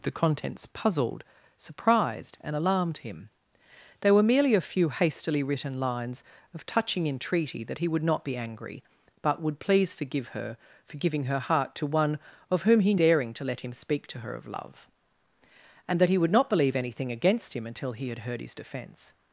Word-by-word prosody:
The - - -2
contents 155 -3 -1
puzzled, 150 - -1 0.3
surprised, 225 +8 +1
and 150 - -6
alarmed 175 0 +1
him. - - -12 0.7
They 200 - +5
were 205 +1 +8
merely 255 +2 +5
a 195 - +4
few 175 -1 +1
hastily 155 -2 +1
written 140 -1 -4
lines 125 0 -4 0.3
of 165 - -13
touching 225 -7 +1
entreaty 145 -1 -2
that - - -8
he 170 +3 -1
would 160 -1 -1
not 160 -1 +1
be 135 -3 -4
angry, 115 -2 -9 0.4
but 150 +2 0
would 155 -2 -3
please 195 -2 +3
forgive 140 -4 -5
her - - -8 0.3
for - - -13
giving 150 -2 -1
her 135 +1 -1
heart 135 0 0
to 155 - -2
one 150 0 +1 0.3
of 180 -2 +1
whom 225 +2 +7
he 205 0 +4
daring 160 -9 +4
to 140 - -8
let 125 -2 -4
him 125 - -8
speak 145 +4 -3
to 125 - -9
her 115 - -8
of - - -13
love; - - -12 1.0
and 180 -1 0
that 180 -1 +6
he 190 -1 +4
would 165 +1 +2
not 260 +5 +5
believe 140 -10 +3
anything 125 0 -3
against 185 - +1
him 115 -2 -6
until 125 +2 -4
he 130 +2 -6
had 120 0 -8
heard 120 +1 -6
his - - -8
defence. - - -12
150 Hz, 195 wpm, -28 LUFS, 130-180 Hz, 1.0 s, were